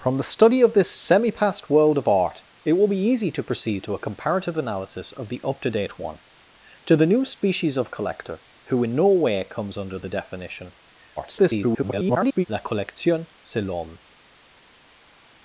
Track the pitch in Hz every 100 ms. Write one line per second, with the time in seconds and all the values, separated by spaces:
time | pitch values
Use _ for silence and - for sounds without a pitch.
0 | 127 135 - - 226 254 247 196 180 -
1 | - 190 233 - 208 - - 147 151 143
2 | 117 98 85 - - - 151 175 208 196
3 | 202 254 196 139 - 123 120 98 - 101
4 | - 101 147 185 185 160 127 98 98 -
5 | - - 110 127 139 131 127 107 95 -
6 | 85 78 - - - - - - - 160
7 | 160 233 269 - 202 175 160 135 117 -
8 | 98 - - 82 - - - 127 117 127
9 | 196 185 139 98 92 - 101 101 95 92
10 | 92 95 - 92 87 - 90 - - -
11 | - - - - 185 110 113 113 - -
12 | 185 147 240 - 175 - - 107 - -
13 | 170 165 165 - - 113 98 87 80 82
14 | - _ - _ - - - - _ _
15 | - - - -